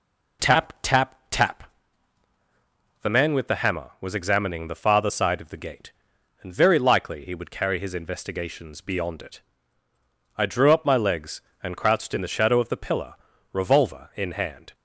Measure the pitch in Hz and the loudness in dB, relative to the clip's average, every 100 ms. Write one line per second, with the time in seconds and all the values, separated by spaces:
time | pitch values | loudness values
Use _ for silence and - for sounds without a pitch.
0 | _ _ _ _ - 127 - - - 131 | _ _ _ _ 4 4 2 -10 2 2
1 | 131 _ _ - 117 - - _ _ _ | 2 _ _ 0 0 0 -20 _ _ _
2 | _ _ _ _ _ _ _ _ _ _ | _ _ _ _ _ _ _ _ _ _
3 | 104 113 151 143 - 95 113 85 64 _ | 0 2 2 0 -2 0 0 -2 -8 _
4 | 95 101 87 101 98 85 80 82 107 104 | -6 -6 0 0 0 -6 -8 -2 2 4
5 | 104 - 90 87 82 80 80 - - _ | 2 0 0 0 -6 -12 -12 -14 -20 _
6 | _ _ _ _ - 92 180 165 127 104 | _ _ _ _ -14 2 4 6 4 2
7 | - 78 69 85 85 - 98 92 95 87 | 0 -12 -8 -10 -10 -4 -2 -2 -4 -6
8 | 82 90 - 87 85 - 80 73 - 92 | -8 -8 -8 -8 -8 -10 -14 -14 -6 -4
9 | 85 80 - - _ _ _ _ _ _ | -4 -6 -16 -20 _ _ _ _ _ _
10 | _ _ _ - 104 117 143 160 147 127 | _ _ _ -4 -2 4 4 4 4 2
11 | 104 85 76 - _ _ 92 87 110 110 | 2 -2 -6 -16 _ _ -8 0 2 2
12 | - 117 90 - 110 120 117 - - 139 | -2 -6 -4 0 2 2 0 -6 -4 -4
13 | 67 - _ _ _ 95 95 139 110 69 | -4 -16 _ _ _ -6 2 4 4 -4
14 | 67 - 92 85 87 69 - _ | -14 -8 -6 -4 -6 -8 -20 _